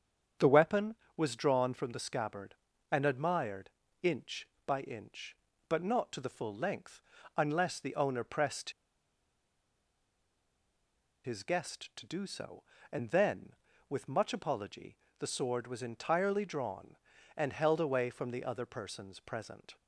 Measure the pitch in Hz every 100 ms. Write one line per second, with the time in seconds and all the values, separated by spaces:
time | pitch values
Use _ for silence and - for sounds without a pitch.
0 | _ _ _ _ 143 143 160 208 214 220
1 | _ - 156 117 147 131 127 123 127 117
2 | - 135 107 101 95 - _ _ _ 147
3 | 143 127 160 175 117 98 - _ _ _
4 | 180 147 - - - _ - 135 - 110
5 | 98 - - - _ _ _ 160 185 240
6 | - - 127 - 113 101 175 151 - -
7 | _ - - - 151 160 180 - 135 143
8 | 139 123 113 - 143 - - - _ _
9 | _ _ _ _ _ _ _ _ _ _
10 | _ _ _ _ _ _ _ _ _ _
11 | _ _ 127 104 - 175 - - - -
12 | 120 180 196 - - - _ - - 156
13 | 117 170 196 98 - _ _ _ _ 139
14 | - 143 214 220 160 120 101 - 98 -
15 | _ _ 147 - 131 123 120 120 120 113
16 | - 165 196 202 202 151 117 95 - -
17 | _ - - - 143 - 156 160 156 131
18 | 123 - 123 123 127 120 120 123 98 -
19 | 98 92 - 113 104 - - -